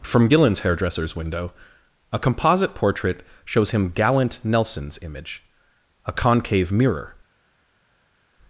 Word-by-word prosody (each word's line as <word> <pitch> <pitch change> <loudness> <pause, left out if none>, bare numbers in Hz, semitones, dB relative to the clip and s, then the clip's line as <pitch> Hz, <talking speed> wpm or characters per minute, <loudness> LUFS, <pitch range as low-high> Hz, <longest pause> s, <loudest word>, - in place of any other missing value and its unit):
From 120 -2 +3
Gillen's 145 - +5
hairdresser's 85 -3 -2
window 85 +2 -7 0.6
a - - -3
composite 160 +10 +2
portrait 95 -3 -2 0.2
shows 105 -3 +1
him 100 -5 0
gallant 120 +7 +1
Nelson's 110 -10 -1
image. 75 -4 -13 0.6
A - - -6
concave 105 -6 +1
mirror 120 +2 0
105 Hz, 105 wpm, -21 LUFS, 90-120 Hz, 0.6 s, Gillen's